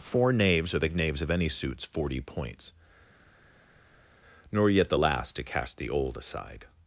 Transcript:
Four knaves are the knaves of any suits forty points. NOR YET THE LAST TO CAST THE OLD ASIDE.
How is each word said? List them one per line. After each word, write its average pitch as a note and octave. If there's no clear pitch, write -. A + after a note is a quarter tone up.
Four B2
knaves F2+
are D#2+
the D#2+
knaves D#2+
of D2+
any E2+
suits C2+
forty C#2
points. B1
NOR G#2
YET F#2+
THE C#2+
LAST C#2
TO -
CAST -
THE A#1
OLD C2
ASIDE. -